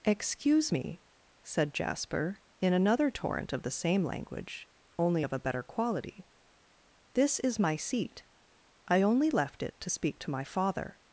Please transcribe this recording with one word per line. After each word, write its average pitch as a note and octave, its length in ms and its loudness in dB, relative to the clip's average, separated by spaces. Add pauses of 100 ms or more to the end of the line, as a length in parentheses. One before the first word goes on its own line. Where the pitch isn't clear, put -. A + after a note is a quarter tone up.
"Excuse C#4+ 680 2
me," D3+ 300 -4 (420)
said D3 300 0
Jasper, - 640 -4 (220)
in F#3 120 4
another A3+ 380 4
torrent - 420 -6
of B2+ 100 -6
the C3 80 -4
same F3+ 320 0
language, - 680 -8 (280)
only E3+ 280 2
of C3+ 100 -2
a C3+ 60 -4
better B2+ 240 -4
quality, A3 640 -6 (880)
"this C#4+ 260 4
is B3 180 0
my D#3+ 180 2
seat - 480 -4 (640)
I F#3 140 6
only B3+ 280 4
left E3 320 0
it - 180 -8
to - 100 -8
speak - 320 -2
to - 100 -6
my C3+ 140 -4
father." - 560 -2 (140)